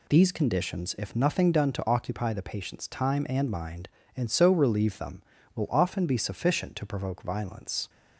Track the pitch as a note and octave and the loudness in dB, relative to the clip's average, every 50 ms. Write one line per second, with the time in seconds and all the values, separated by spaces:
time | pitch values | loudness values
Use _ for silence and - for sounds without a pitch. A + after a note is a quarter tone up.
0 | _ _ D3 D#3 F#3+ F3+ - - D#3 A#2+ F#2+ F2+ - - - F2 F2+ - - - | _ _ 6 6 6 6 4 0 0 2 2 0 -2 -2 -6 -6 -6 -6 -6 -6
1 | G#2+ - - A#2 C3 D3 - - F3+ F3 D#3+ D#3 C#3+ C#3 B2+ - - - A#2+ B2+ | -8 -4 -2 0 0 2 2 4 2 4 4 4 2 2 -2 -2 0 0 0 0
2 | - - A2+ - A#2+ A#2 A2 G2 - - - G#2 - - - - - - - - | 0 -4 -6 -2 -2 -2 -2 -4 -6 -6 -8 -6 -6 -8 -10 -12 -12 -12 -6 -2
3 | B2+ C3+ C#3 C#3+ C#3+ - C3 C3+ C#3+ B2+ G2 E2+ E2 E2 E2 F2 F2 - _ _ | -2 0 0 -2 -2 -2 -2 -2 0 0 -2 -4 -4 -6 -8 -10 -12 -12 _ _
4 | _ _ _ - B2 A2 - - E3+ F#3 F#3+ E3+ D3 B2 G#2+ G#2 G#2+ G#2+ - - | _ _ _ -6 -4 -2 4 4 6 6 6 6 4 4 4 2 2 0 0 -4
5 | D#2+ D2+ E2+ F#2 _ _ _ _ _ _ _ A2+ G#2+ - - C3+ E3+ F3+ - G3 | -8 -8 -8 -12 _ _ _ _ _ _ _ -6 -4 0 2 2 2 2 0 -2
6 | F#3 D3 C3 A#2 - - - - - F3+ F3+ - - - - - G#2+ - - F#2+ | 0 0 0 -2 -2 -4 -6 -2 0 0 0 0 -6 -8 -10 -10 -8 -6 -4 -4
7 | G2 F#2+ F2+ - - F2+ F#2 G#2 G#2+ F2 F2 - - - - - - - _ _ | -4 -4 -6 -6 -6 -4 -4 -4 -4 -6 -10 -12 -12 -8 -8 -8 -8 -8 _ _
8 | _ _ _ | _ _ _